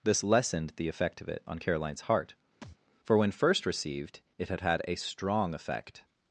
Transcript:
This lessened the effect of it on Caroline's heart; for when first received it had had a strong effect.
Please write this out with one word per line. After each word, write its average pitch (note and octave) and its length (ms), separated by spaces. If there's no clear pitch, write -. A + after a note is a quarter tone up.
This G#2 200
lessened G2 540
the D#2+ 100
effect - 340
of E2+ 80
it E2 160
on E2 140
Caroline's D#2 460
heart; G2 320
for A2 140
when G#2 140
first E3+ 340
received D2 560
it F2+ 100
had F2+ 140
had E2 240
a F2 100
strong F#2+ 580
effect. - 520